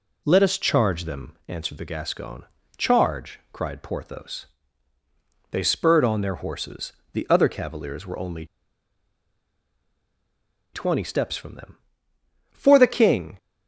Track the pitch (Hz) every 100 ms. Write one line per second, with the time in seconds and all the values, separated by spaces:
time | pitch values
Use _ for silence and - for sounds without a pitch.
0 | _ _ 151 185 190 - - 139 107 85
1 | 82 69 67 _ - 87 - 76 80 80
2 | 76 - 58 60 - _ _ _ - 240
3 | 107 71 - - _ - 76 71 - 80
4 | - - - - - _ _ _ _ _
5 | _ _ _ _ _ 98 90 - 165 165
6 | 120 107 98 90 85 - - - - _
7 | _ 113 - 180 156 - 82 78 73 73
8 | 92 - 92 82 80 _ _ _ _ _
9 | _ _ _ _ _ _ _ _ _ _
10 | _ _ _ _ _ _ _ - 180 147
11 | 90 147 127 - 80 73 - - _ _
12 | _ _ _ _ _ _ 277 285 247 -
13 | 214 110 80 101 _ _